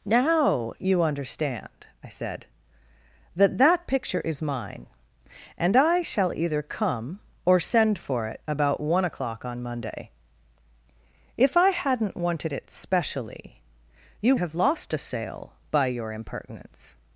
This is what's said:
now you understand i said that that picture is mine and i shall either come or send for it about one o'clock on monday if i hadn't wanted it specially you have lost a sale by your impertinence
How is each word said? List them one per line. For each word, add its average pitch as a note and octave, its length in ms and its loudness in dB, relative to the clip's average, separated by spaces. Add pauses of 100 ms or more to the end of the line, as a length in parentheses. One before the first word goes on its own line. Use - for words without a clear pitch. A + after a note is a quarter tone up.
now A#3 760 2
you F#3 240 2
understand C#3+ 840 -4 (160)
i G#2+ 60 -14
said - 380 -6 (880)
that F#3 240 4
that D#4+ 260 4
picture - 360 -2
is D#3+ 220 -4
mine B2+ 460 -4 (680)
and F#3+ 180 2
i E4 280 4
shall F#3+ 300 0
either D3+ 300 -2
come D3 560 -4 (260)
or F#3 140 6
send A3 400 4
for A#2 280 -2
it - 200 -8
about C#3+ 320 0
one E3 240 2
o'clock B2 400 -4
on B2 180 -6
monday A#2+ 500 -6 (1300)
if C4+ 200 4
i F#4 140 6
hadn't A#3+ 440 -2
wanted E3+ 380 -2
it - 180 -8
specially - 920 -4 (600)
you B3 180 4
have D#3+ 160 -2
lost A3 380 0
a D3 60 -2
sale G2+ 560 -2 (160)
by C#3 160 4
your A#2+ 240 -4
impertinence - 840 -10 (200)